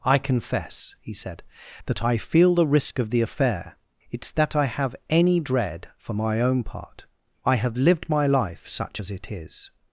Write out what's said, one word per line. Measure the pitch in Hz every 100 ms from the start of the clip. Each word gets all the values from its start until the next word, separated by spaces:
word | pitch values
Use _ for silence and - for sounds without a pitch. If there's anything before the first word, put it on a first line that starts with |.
"I | 127 139
confess," | - 127 - 113 85 - - _
he | -
said, | 104 95 85 - - - - -
"that | 123
I | 117 120
feel | - 156 180
the | 175 156
risk | 143 - -
of | 110
the | 117
affair. | 113 - 131 92 - - _ _ _
It's | - -
that | - 151
I | 151 135
have | - 135 - -
any | 165 180 180
dread | 143 127 95 82 - _
for | -
my | 104 110 110
own | 123 131
part; | 113 - - - - _ _ _
I | - 127
have | 117 117
lived | 143 175 -
my | 151 143
life, | 135 95 85 -
such | - 85 -
as | 95
it | 98 -
is. | 98 80 - - _ _